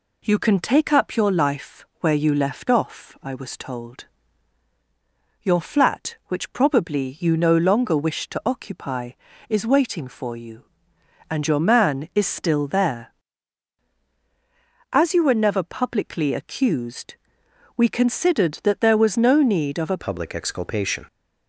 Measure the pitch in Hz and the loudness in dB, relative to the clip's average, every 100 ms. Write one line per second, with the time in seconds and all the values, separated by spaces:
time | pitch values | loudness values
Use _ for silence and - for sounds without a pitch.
0 | _ _ - 208 - 196 - 277 - 285 | _ _ -2 2 2 2 2 0 4 0
1 | - - 208 180 143 143 - - - _ | 2 -2 0 2 0 -2 -12 -20 -20 _
2 | 165 151 151 147 139 - - 240 131 - | 0 2 2 0 -2 -4 0 0 0 -10
3 | - - 139 131 131 - - 123 117 127 | -20 -12 -10 -10 -12 -12 -10 -10 -10 -18
4 | - _ _ _ _ _ _ _ _ _ | -20 _ _ _ _ _ _ _ _ _
5 | _ _ _ _ 190 180 - 285 226 92 | _ _ _ _ 0 0 0 2 2 0
6 | - - _ 180 - - 277 247 - 143 | -14 -16 _ -8 -8 0 2 2 0 -4
7 | 131 143 170 160 165 165 170 220 247 156 | -4 -2 0 2 4 4 4 2 2 0
8 | 156 - - - - 262 - 180 147 127 | -2 -4 -8 -4 -4 -6 -10 -10 -6 -6
9 | 123 - _ - - 214 226 277 262 170 | -8 -14 _ -20 -4 -4 2 2 2 -6
10 | 127 - 123 120 117 113 _ _ _ _ | -10 -8 -8 -8 -12 -18 _ _ _ _
11 | _ _ _ 156 147 147 175 240 180 135 | _ _ _ -4 0 2 4 4 2 -2
12 | 151 - 202 - 175 151 143 190 180 117 | -4 -4 -4 -4 -2 -2 0 0 0 -4
13 | 117 _ _ _ _ _ _ _ _ _ | -14 _ _ _ _ _ _ _ _ _
14 | _ _ _ _ _ _ _ _ _ 269 | _ _ _ _ _ _ _ _ _ 2
15 | 330 349 302 226 214 190 170 - 262 233 | 2 2 2 2 2 0 -6 -6 -2 -2
16 | - - 147 117 - - 262 139 120 - | -4 -4 -2 -2 -6 -2 0 0 -4 -12
17 | - - _ _ _ _ _ - 233 - | -18 -20 _ _ _ _ _ 0 0 2
18 | 247 - 349 302 170 - 254 202 226 220 | -2 2 0 2 0 0 -2 2 2 4
19 | 220 - 240 294 269 190 143 147 160 185 | 2 2 4 4 4 2 0 -4 -4 -4
20 | - 85 82 87 - - 90 107 98 - | -4 -6 -6 -6 -6 -6 -4 -2 -2 -6
21 | - _ _ _ | -12 _ _ _